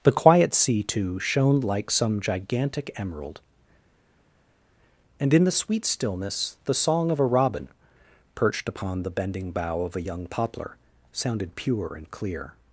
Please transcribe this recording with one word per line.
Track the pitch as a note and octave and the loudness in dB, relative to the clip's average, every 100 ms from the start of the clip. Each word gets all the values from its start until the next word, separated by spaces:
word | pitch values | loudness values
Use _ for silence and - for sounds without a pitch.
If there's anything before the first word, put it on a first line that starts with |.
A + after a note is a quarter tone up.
The | D3 | 4
quiet | - D#3+ F3 E3 | 8 8 8 4
sea, | - - A2 | 2 0 0
too, | G2+ A2 F#2 F#2 | -2 -2 -2 -4
shone | - C#3 C3+ C#3+ | -2 2 4 4
like | A2+ G2+ - | 0 -2 -2
some | - A2+ G#2 | -2 0 0
gigantic | G2 F#2 G2 A#2+ C#3 D3 C#3 - | -2 -4 -4 -4 -2 -6 -10 -8
emerald, | G2 D#2 C#2+ - _ _ _ _ _ _ _ _ _ _ _ _ _ _ _ _ _ _ | -8 -8 -10 -12 _ _ _ _ _ _ _ _ _ _ _ _ _ _ _ _ _ _
and | C#3 | 4
in | D#3+ | 6
the | F3+ | 6
sweet | - - A3 - | 2 -2 -2 -2
stillness | - A2+ F#2 G2 - - - - | -2 -4 -2 -6 -6 -8 -6 -2
the | |
song | C3+ - E3 E3 | 0 2 2 0
of | D3+ | 2
a | |
robin | C3 B2 C3 - C2+ _ _ _ _ _ _ | 4 4 2 0 -10 _ _ _ _ _ _
perched | - G#2 - - | 0 0 0 -8
upon | - F#2+ F#2 | -6 -4 -4
the | F2+ | -4
bending | F#2 G2 F#2+ F#2 | -4 -4 -4 -6
bough | F2+ E2+ E2 | -4 -2 -2
of | F2 F#2 | -4 -4
a | |
young | F2 F2 F2 | -6 -8 -6
poplar | - A#2 - - - _ _ _ | -4 -4 -4 -12 -14 _ _ _
sounded | - C3 A2 F2+ | -6 -4 -2 -4
pure | - - A2+ E2 | -4 -2 -2 -2
and | D#2+ D#2 | -8 -14
clear. | - G#2 E2 C2+ - _ | -8 -6 -6 -10 -16 _